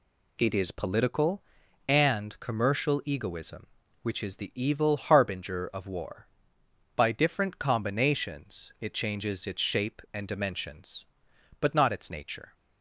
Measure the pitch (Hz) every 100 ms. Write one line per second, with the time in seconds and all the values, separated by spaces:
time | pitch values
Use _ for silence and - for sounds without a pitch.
0 | _ _ _ - 117 101 92 - 95 107
1 | 123 - 156 196 _ _ _ _ - 143
2 | 143 110 104 - - 110 123 143 - 143
3 | - 139 101 85 - - - - _ _
4 | 117 - 104 - 104 - 131 143 151 147
5 | - 151 113 92 92 92 90 95 95 90
6 | 78 - - _ _ _ _ _ _ -
7 | 113 110 160 - 196 - 143 117 101 101
8 | 139 143 - 73 - - - _ 110 -
9 | 107 104 104 95 - 92 - 110 107 -
10 | - 104 101 101 98 92 - 76 - -
11 | - _ _ _ _ - 147 156 131 101
12 | - 80 71 - - _ _ _